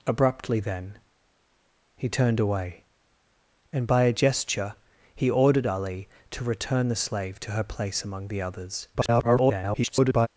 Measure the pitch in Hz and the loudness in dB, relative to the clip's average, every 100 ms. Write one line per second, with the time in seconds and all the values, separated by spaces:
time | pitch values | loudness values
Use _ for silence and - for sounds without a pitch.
0 | - 117 131 - - 113 104 92 95 101 | -2 2 2 2 -4 -2 -2 -6 -10 -16
1 | _ _ _ _ _ _ _ _ _ _ | _ _ _ _ _ _ _ _ _ _
2 | 127 - 123 113 104 98 90 - _ _ | -4 2 2 2 2 0 -4 -12 _ _
3 | _ _ _ _ _ _ _ 139 120 123 | _ _ _ _ _ _ _ -4 2 4
4 | 123 117 135 131 - - 101 - _ _ | 4 4 2 2 -4 -4 -4 -10 _ _
5 | _ - 127 120 135 135 120 95 98 92 | _ -2 0 4 4 4 0 -4 -6 -8
6 | 95 - _ - 120 110 - 127 123 113 | -12 -20 _ -8 -6 -4 -2 0 0 -2
7 | - 104 95 95 - 107 107 - 101 - | -2 -4 -6 -10 -6 -6 -6 -6 -4 -4
8 | 104 98 98 101 92 95 92 - - - | -6 -8 -6 -6 -6 -8 -10 -12 -8 -4
9 | 120 117 117 123 131 98 95 104 120 - | 2 2 4 4 4 2 -2 -2 0 2
10 | 131 123 113 | 2 4 0